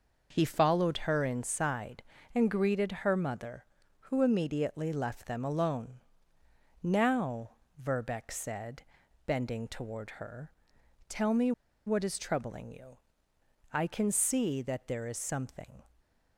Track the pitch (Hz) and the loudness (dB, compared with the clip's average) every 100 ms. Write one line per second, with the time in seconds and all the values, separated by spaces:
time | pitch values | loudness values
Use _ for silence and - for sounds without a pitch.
0 | _ _ _ - 156 - 156 175 175 160 | _ _ _ 0 2 4 4 6 2 0
1 | - 151 135 123 - - 156 123 104 - | 0 0 2 -2 -4 -2 -2 -2 -6 -14
2 | - - - 240 220 196 196 202 202 196 | -20 -20 -4 2 2 4 2 4 0 0
3 | 202 185 160 117 120 123 _ _ _ _ | 2 2 0 -2 -8 -12 _ _ _ _
4 | - 262 262 208 156 147 147 - 156 151 | -2 4 6 4 2 2 0 0 -4 -2
5 | 123 110 - 120 135 151 165 135 117 123 | -2 -4 -6 -4 -2 0 0 0 -6 -16
6 | _ _ _ _ - _ _ - 175 196 | _ _ _ _ -20 _ _ -6 0 4
7 | 240 254 156 117 113 _ _ - 135 131 | 4 2 0 -4 -8 _ _ -10 -2 -2
8 | 117 113 - - - 104 113 147 - - | -2 -6 -6 -8 -6 -6 -8 -12 -20 -20
9 | _ _ - 135 123 113 113 - 113 113 | _ _ -2 0 0 -2 -4 -8 -6 -8
10 | 107 - 107 117 151 _ _ _ _ _ | -8 -10 -10 -10 -14 _ _ _ _ _
11 | _ - 214 226 247 240 _ _ - 214 | _ -2 2 4 2 0 _ _ 0 0
12 | 190 - - 147 117 107 120 123 131 - | 0 -4 -2 -2 -2 -10 -12 -14 -18 -20
13 | _ _ _ _ _ _ _ 147 165 - | _ _ _ _ _ _ _ -2 -2 2
14 | 208 - - 262 214 135 123 127 - 120 | 2 2 2 2 2 0 -2 -4 -2 -4
15 | 117 117 - 143 131 - - - - _ | -2 -4 -4 -4 -4 -10 -16 -18 -20 _
16 | _ _ _ | _ _ _